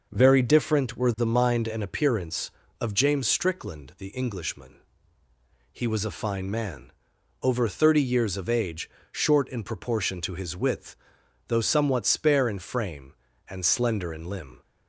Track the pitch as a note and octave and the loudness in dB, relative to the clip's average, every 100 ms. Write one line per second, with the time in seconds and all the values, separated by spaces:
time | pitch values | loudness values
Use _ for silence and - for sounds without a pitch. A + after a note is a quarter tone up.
0 | _ G#2 C3 C3+ A#2+ D3+ - D3 B2+ - | _ 6 6 6 6 4 4 0 0 0
1 | B2 A2+ A2+ A#2+ B2 A#2+ A2 A2 G2+ - | 0 2 2 2 2 2 -2 -4 -6 -2
2 | D3 A2+ E2 - - _ _ _ A#2 G2+ | 0 0 -4 -8 -10 _ _ _ -4 0
3 | C#3+ D3 B2 - F3+ F#3 G#2 D#2 C#2 - | 0 0 0 0 -2 -4 -8 -10 -14 -12
4 | G2 B2+ B2+ G2 E2 - C2 - _ _ | -10 -4 -4 -4 -8 -10 -18 -20 _ _
5 | _ _ _ _ _ _ _ - A#2+ A2 | _ _ _ _ _ _ _ -4 -2 0
6 | G2+ - G#2+ F#2+ F#2+ A2 G#2+ C#2 A#1+ _ | -2 -4 -4 -2 -4 -4 -4 -8 -16 _
7 | _ _ _ _ C3 B2 A2+ - D#3 D#3 | _ _ _ _ 0 2 0 4 4 6
8 | C3 B2 A2 F2+ F2+ A#2+ F#2 D#2+ - _ | 2 2 0 -2 0 0 -2 -6 -12 _
9 | _ - - D3 C3+ B2 G2+ A2+ - A2+ | _ -4 4 4 2 -6 -6 -8 -2 -2
10 | - F#2 E2+ F2 F2+ F2 C3 - - - | -2 -4 -6 -6 -6 -2 -2 -2 -8 -20
11 | _ _ _ _ _ A#2 - D3+ D3 B2+ | _ _ _ _ _ 0 2 2 2 2
12 | - - D#3 C#3+ B2 G2+ - B2+ G2+ D2 | 0 2 4 4 2 -2 -4 -4 -4 -6
13 | C2+ _ _ _ - F#2+ F2+ - A#2+ G#2+ | -14 _ _ _ -12 -4 -2 0 0 0
14 | F2 D#2 E2 G2 C#2+ B1 _ _ | -2 -6 -6 -8 -10 -18 _ _